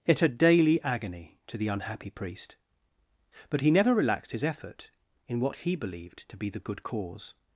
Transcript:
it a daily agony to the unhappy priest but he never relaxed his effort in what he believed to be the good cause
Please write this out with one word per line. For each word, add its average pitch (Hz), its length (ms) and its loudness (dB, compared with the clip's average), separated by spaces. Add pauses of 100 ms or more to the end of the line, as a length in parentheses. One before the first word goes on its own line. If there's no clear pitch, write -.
it - 160 4
a 170 60 6
daily 160 560 6
agony 101 540 -6 (100)
to - 100 -10
the 107 100 0
unhappy 101 420 -4
priest - 460 -10 (960)
but 143 120 0
he 147 80 4
never 202 240 4
relaxed 135 380 0
his 113 120 -4
effort - 460 -8 (380)
in 120 120 -4
what 127 180 -2
he 180 180 -2
believed 87 540 -10
to - 80 -16
be 101 120 -4
the 101 100 -8
good 101 220 -6
cause 101 540 -8 (200)